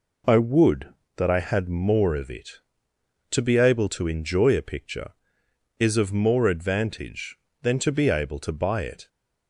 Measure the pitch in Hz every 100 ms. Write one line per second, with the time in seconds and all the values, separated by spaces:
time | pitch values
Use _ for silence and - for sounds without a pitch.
0 | _ _ - 117 117 143 143 69 - _
1 | _ - 90 90 - 104 90 87 98 110
2 | 95 73 65 58 - - _ _ _ _
3 | _ _ _ - 120 120 127 117 101 -
4 | 85 80 78 90 127 92 - - - -
5 | - _ _ _ _ _ _ _ 113 110
6 | 98 101 107 123 113 85 90 98 110 -
7 | 58 - - - _ _ 120 123 - 143
8 | 143 78 73 87 - 78 90 110 67 -
9 | - _ _ _